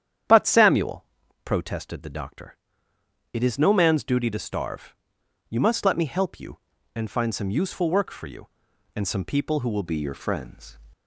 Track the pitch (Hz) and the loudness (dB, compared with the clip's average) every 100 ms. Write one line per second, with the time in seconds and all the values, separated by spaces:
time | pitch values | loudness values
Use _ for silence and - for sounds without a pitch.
0 | _ _ _ 220 - 226 208 127 64 50 | _ _ _ 6 6 6 6 6 0 -6
1 | _ _ _ _ - 98 - 85 - 80 | _ _ _ _ -2 -2 -2 -8 -8 -10
2 | 76 73 69 - - _ _ _ _ _ | -8 -10 -10 -12 -20 _ _ _ _ _
3 | _ _ _ 113 123 117 160 208 170 156 | _ _ _ -2 -2 2 4 6 4 2
4 | - 123 120 104 - 85 60 50 - _ | 0 0 0 -4 -6 -6 -4 -8 -14 _
5 | _ _ _ _ _ 117 185 233 202 - | _ _ _ _ _ 0 0 2 0 0
6 | 156 180 190 - - - _ _ _ 113 | -2 -2 -4 -4 -14 -14 _ _ _ -8
7 | 110 127 117 110 98 110 190 - 170 185 | -4 -2 -2 -2 -2 -2 -2 -2 0 0
8 | - - 73 57 101 _ _ _ _ - | -2 -10 -12 -12 -18 _ _ _ _ -6
9 | 101 101 90 143 - 151 123 104 85 80 | -4 -4 -2 -4 -2 -2 -2 -4 -2 -4
10 | 71 69 - 90 62 - - - - _ | -4 -6 -4 -4 -6 -16 -20 -20 -20 _